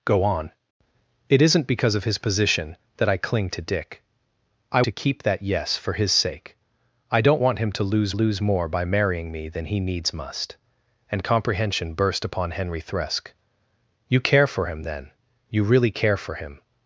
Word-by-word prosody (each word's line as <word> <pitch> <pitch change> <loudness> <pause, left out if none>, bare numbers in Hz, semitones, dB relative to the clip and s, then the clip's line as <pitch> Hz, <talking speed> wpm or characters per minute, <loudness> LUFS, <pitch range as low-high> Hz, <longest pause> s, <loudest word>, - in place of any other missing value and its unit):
"Go 100 -3 +3
on." 90 -7 -1 0.8
"It 140 +2 +7
isn't 160 -3 +5
because 120 -3 +2
of 105 -2 -2
his 110 -3 +1
position 100 -7 +1 0.2
that 110 - +2
I 95 - +2
cling 100 -1 -2
to - - -5
Dick. 80 - -6 0.7
I 125 - +4
to 115 -3 +1
keep 140 +5 -2
that 100 -2 0
yes 100 -1 -1
for - - -5
his 105 -2 +1
sake. - - +1 0.5
I 115 -1 +3
don't 145 +1 +5
want 130 0 +2
him 110 -2 -2
to 105 - -2
lose 100 -1 0
lose 105 0 0
more 100 -5 +1
by 90 +2 -2
marrying 90 -3 0
me 80 -1 -8
than 80 0 -7
he 105 -1 -2
needs 90 -3 -2
must"; - - -7 0.5
and 100 -2 -3
comprehension 105 -6 0
burst 95 +3 0
upon 90 -2 -4
Henry 85 -2 -5
Thresk. - - -4 0.8
"You 130 - +4
care 140 +2 +5
for - - -3
him 80 -2 -7
then! 75 -3 -9 0.4
You 105 -1 +1
really 120 +2 +5
care 105 0 +2
for 85 - -9
him?" 70 -1 -12
100 Hz, 185 wpm, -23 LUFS, 90-110 Hz, 0.8 s, It